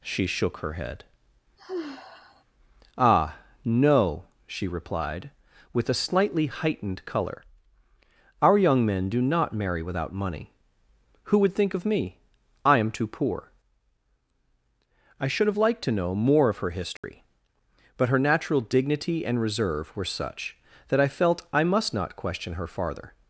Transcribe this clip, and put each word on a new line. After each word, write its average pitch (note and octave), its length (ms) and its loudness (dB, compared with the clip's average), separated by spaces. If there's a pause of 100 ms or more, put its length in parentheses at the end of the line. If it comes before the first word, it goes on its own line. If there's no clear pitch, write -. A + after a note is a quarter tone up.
She - 240 -2
shook F2+ 320 -4
her D#2 160 -6
head. C#2+ 320 -10 (1900)
"Ah, F#2 400 4 (260)
no," A#2 640 4 (200)
she - 220 -6
replied, E2 640 -6 (420)
with A#2+ 160 0
a - 160 0
slightly F3+ 440 0
heightened G#2 580 -4
colour. - 380 -4 (1000)
"Our F#3 160 6
young C#3 280 4
men F#2+ 220 0
do A#2 140 0
not D3+ 320 0
marry F#2 280 -2
without F2 320 -6
money. F#2+ 380 -6 (720)
Who G#3 140 2
would G3 160 2
think G3+ 200 0
of F#3 120 -6
me? E3 320 -2 (480)
I C#3 120 8
am A2 140 2
too A2 160 -4
poor." - 420 -4 (1700)
I C#3 100 -2
should G#3 200 2
have G#3 100 -2
liked A3+ 260 2
to - 80 -2
know F#2 240 0
more C3 340 4
of G2+ 100 -2
her F#2 120 -2
history; D#2+ 520 -10 (720)
but B2 120 2
her C3 100 2
natural D3 420 2
dignity C#3+ 640 0
and A#2+ 160 0
reserve G#2 540 -2
were F#2 160 -4
such - 460 -8 (320)
that C#3 120 2
I C#3 60 4
felt E3+ 460 0
I D3 100 2
must F#3+ 300 0
not - 240 -4
question F2+ 380 -6
her F2 120 -6
farther. - 460 -6 (180)